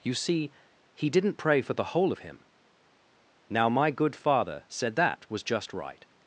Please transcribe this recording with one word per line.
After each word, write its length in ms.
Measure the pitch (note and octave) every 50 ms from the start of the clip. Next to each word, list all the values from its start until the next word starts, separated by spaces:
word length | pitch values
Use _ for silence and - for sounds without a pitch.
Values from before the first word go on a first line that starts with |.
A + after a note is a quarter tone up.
"You 120 | _ B2 B2+
see, 380 | - - - F3 D#3+ D3+ C#3 - - - _ _ _ _ _ _
he 160 | - D3+ D3
didn't 300 | C3+ F#3 F#3 G#3 D#3+
pray 240 | - - D#3 D3 C#3
for 120 | A#2+ - B2+
the 120 | - G2+ - -
whole 160 | E3 F#3+ E3+
of 100 | G#2 -
him. 240 | - E2 C#2 - _ _ _ _ _ _ _ _ _ _ _ _ _ _ _ _ _ _ _ _ _ _
"Now, 200 | F#2+ A2+ A2+ A2+
my 220 | A#2+ C3 D3 D#3
good 260 | C#3 - D3+ D3+ B2+
father 480 | - - D3 C#3+ B2 G#2 F2 D2 D2 - _
said 280 | - - B2+ A#2 A2
that 340 | D#3+ F3 C#3 D2 - - _
was 120 | G#2+ G2+
just 300 | - - A#2 G#2 - -
right. 340 | - F#2 C#2+ C2+ C2+ - - _ _ _ _